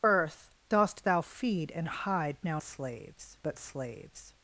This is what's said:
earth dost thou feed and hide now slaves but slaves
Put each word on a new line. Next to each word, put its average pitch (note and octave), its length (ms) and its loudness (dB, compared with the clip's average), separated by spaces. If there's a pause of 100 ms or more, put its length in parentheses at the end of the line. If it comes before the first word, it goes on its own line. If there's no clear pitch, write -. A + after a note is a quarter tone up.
earth F#3 520 2 (140)
dost G#3 340 4
thou F3+ 180 4
feed G3+ 500 -2
and E3 160 -4
hide D#3+ 560 -2
now D#3+ 180 0
slaves - 800 -10
but - 160 -4
slaves - 760 -10 (120)